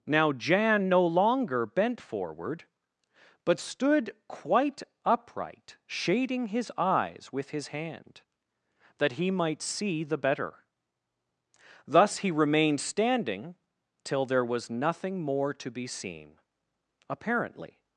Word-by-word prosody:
Now 155 Hz, +1 st, +4 dB
Jan 190 Hz, -, +3 dB
no 180 Hz, 0 st, +6 dB
longer 185 Hz, -, +3 dB
bent 205 Hz, -, 0 dB
forward -, -, -7 dB, 0.8 s
but 175 Hz, 0 st, +3 dB
stood 300 Hz, -, +1 dB
quite 280 Hz, +3 st, +1 dB, 0.2 s
upright, -, -, -2 dB
shading 250 Hz, +6 st, 0 dB
his 235 Hz, +1 st, -3 dB
eyes 170 Hz, -, 0 dB
with 135 Hz, +1 st, -6 dB
his 150 Hz, -1 st, -6 dB
hand 155 Hz, +1 st, -10 dB, 0.8 s
that 145 Hz, -3 st, +2 dB
he 180 Hz, +7 st, -1 dB
might 165 Hz, -5 st, -1 dB
see 180 Hz, -6 st, -2 dB
the 155 Hz, 0 st, -3 dB
better. 135 Hz, +1 st, -2 dB, 1.2 s
Thus 175 Hz, +6 st, +6 dB
he 195 Hz, -3 st, -1 dB
remained 155 Hz, -1 st, +4 dB
standing 215 Hz, -, -1 dB, 0.5 s
till 135 Hz, -3 st, -1 dB
there 130 Hz, -1 st, +2 dB
was 120 Hz, -3 st, -4 dB
nothing 170 Hz, +9 st, -2 dB
more 140 Hz, -1 st, -1 dB
to 135 Hz, -, -10 dB
be 125 Hz, +1 st, -8 dB
seen, 80 Hz, -9 st, -10 dB, 0.7 s
apparently. -, -, -4 dB
165 Hz, 115 wpm, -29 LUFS, 140-200 Hz, 1.2 s, no